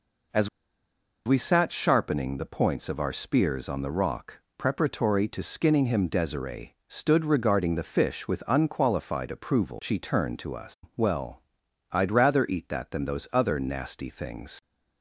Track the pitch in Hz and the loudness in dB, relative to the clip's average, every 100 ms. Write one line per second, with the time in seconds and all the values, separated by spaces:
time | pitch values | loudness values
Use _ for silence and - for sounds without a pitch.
0 | _ _ _ 113 101 _ _ _ _ _ | _ _ _ 0 0 _ _ _ _ _
1 | _ _ 113 131 - 175 170 - - 127 | _ _ 2 2 4 4 4 0 2 2
2 | - 76 65 69 80 - 107 69 - 71 | 2 -2 -2 -4 -6 0 0 0 -4 -4
3 | 69 - - 135 85 67 - 69 67 82 | -4 -4 0 2 2 0 -4 -4 -2 0
4 | 92 57 - - _ - 135 - 156 - | -2 -2 -10 -20 _ -4 -4 0 -2 0
5 | 113 101 107 - - - 156 151 127 113 | 0 2 0 -4 -6 0 2 4 4 2
6 | 90 90 82 73 65 58 57 _ _ - | 2 0 0 -4 -6 -8 -12 _ _ -4
7 | - 160 156 143 110 101 85 82 82 - | 2 2 4 2 4 4 2 0 0 0
8 | 85 - - 90 - 131 156 - 135 92 | 0 -2 -6 -6 0 0 2 0 0 0
9 | - 71 64 - - 131 71 57 - 98 | -2 -6 -6 -10 0 0 0 -6 -4 -4
10 | - 113 67 58 - 60 53 - - - | 0 0 0 -4 -8 -8 -12 -20 -16 -2
11 | 107 76 62 - _ _ _ _ _ 92 | 0 0 -6 -12 _ _ _ _ _ 0
12 | 95 113 131 139 - 90 - 67 64 76 | 2 4 4 4 0 -2 -4 -6 -4 -4
13 | 69 71 - 127 110 73 65 67 65 - | -2 -4 0 0 2 0 -2 -4 -8 -10
14 | 65 - 67 57 57 - _ _ _ _ | -12 -8 -10 -10 -12 -14 _ _ _ _